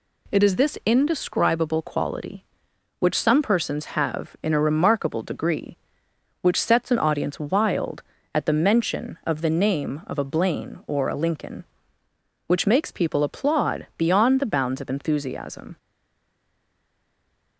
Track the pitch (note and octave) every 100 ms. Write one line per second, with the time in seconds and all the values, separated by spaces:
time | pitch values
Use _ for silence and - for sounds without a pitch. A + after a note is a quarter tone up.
0 | _ _ - G3+ G3+ F#3 D4 - - A#3+
1 | D4 D#4 - - E3+ E3 D#3+ D#3+ - -
2 | D2 - - F#3+ _ _ _ _ _ _
3 | F3+ - - C4+ - F#3 - D3 - -
4 | C#3+ - D#3 - E3 D#3 D3+ D#3 F#3 A3+
5 | D3 A2+ - - E3 D3+ - - _ _
6 | _ _ _ _ F3+ - - A#3+ - B3
7 | D#3 D3+ D3 - D3 F#3+ G#3+ C#3+ - -
8 | _ _ _ - - D3+ F3+ A#3 - D3
9 | - E3 - D#3 D#3+ D#3+ G#3 D#3+ C#3+ C#3+
10 | F#3 C3 C#3 D#3 F#3 C#3+ A2 - - C#3+
11 | C3+ C#3 E3 D#3+ - - - _ _ _
12 | _ _ _ _ _ F3+ - B3 - -
13 | E3+ D3 D3 - C#4 D4+ D#3 D2 - -
14 | E3 F#3+ A#3+ C4+ A#3 C#3+ B2+ C3 C3+ C#3
15 | - D3+ B2+ C#2 - - - - _ _
16 | _ _ _ _ _ _ _ _ _ _
17 | _ _ _ _ _